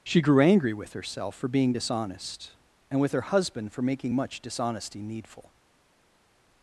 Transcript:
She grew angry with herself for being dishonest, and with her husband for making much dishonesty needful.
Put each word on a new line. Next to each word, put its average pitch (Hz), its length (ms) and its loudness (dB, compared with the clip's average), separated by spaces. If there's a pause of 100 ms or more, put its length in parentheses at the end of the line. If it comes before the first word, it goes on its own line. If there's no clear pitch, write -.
She - 180 4
grew 139 200 6
angry 165 320 6
with 101 200 -10
herself 101 420 -8
for - 120 -6
being 127 260 2
dishonest, 110 800 -6 (380)
and 135 100 0
with 139 120 0
her 135 200 -2
husband 131 400 0
for 127 100 -4
making 127 320 -2
much 127 300 -4
dishonesty 113 600 -6
needful. 110 500 -12 (1120)